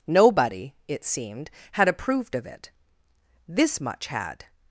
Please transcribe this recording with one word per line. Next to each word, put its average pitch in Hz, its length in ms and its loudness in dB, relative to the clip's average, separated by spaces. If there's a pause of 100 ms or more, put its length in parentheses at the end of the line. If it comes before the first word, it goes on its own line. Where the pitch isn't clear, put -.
Nobody, 151 680 4 (120)
it 143 180 -8
seemed, 117 460 -8 (220)
had 196 140 4
approved 247 480 -2
of 120 100 -6
it. - 260 -18 (760)
This 254 320 0
much - 280 -6
had 104 380 -8 (240)